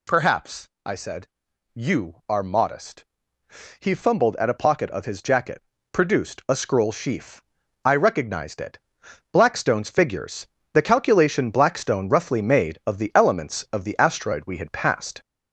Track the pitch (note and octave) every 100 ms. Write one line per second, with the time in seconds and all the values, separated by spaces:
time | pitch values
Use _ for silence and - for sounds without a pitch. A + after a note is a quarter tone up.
0 | - E3 E3 F#2 - - - _ - G2+
1 | - F2 - _ _ _ _ A2+ B2+ D#3
2 | E2+ - - G#2 F#2+ G2+ G2 - - -
3 | _ _ _ _ _ - - - G3 F3+
4 | A#3 A3 A#2 - A2 - D3 D3+ F#2 G2
5 | A#2 G2 - C3 - - _ _ _ -
6 | F3+ F3 E2 - - C#3 - B2+ G#2+ -
7 | C#3 F#2 - - _ _ _ _ C3 C#3+
8 | G#3 E3+ A#2 F2+ D2+ - - - _ _
9 | - - _ E3+ A#3+ - - A2 G#2 -
10 | D#3+ F2+ - - - _ _ D#3 D3+ B3
11 | - G3+ D3+ - B2 A2+ D3+ - - G2+
12 | F#2+ D3+ - A#2 G#2 C#3 D#2+ D#2 - G2
13 | G#2+ G3 A3 F#2 D#2 - - G#2+ G2 -
14 | D#3 - - D2+ D#2 E2+ D#2 - D#3 -
15 | - - _ _ _